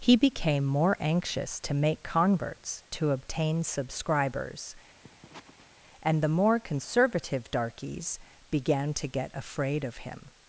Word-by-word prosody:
He 245 0 +9
became 165 - +3
more 150 +8 +3
anxious 165 +4 -1
to 145 - -3
make 150 +2 +2
converts 175 +2 +1
to 155 -3 0
obtain 155 +4 -1
subscribers, 140 -1 -2 1.3
and 155 0 +2
the 155 - +3
more 205 +8 +5
conservative 165 - 0
darkies 135 +8 -4 0.3
began 150 0 0
to 145 - -2
get 130 -1 -4
afraid 140 +1 -3
of 120 - -7
him. - - -13
150 Hz, 120 wpm, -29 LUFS, 140-170 Hz, 1.3 s, He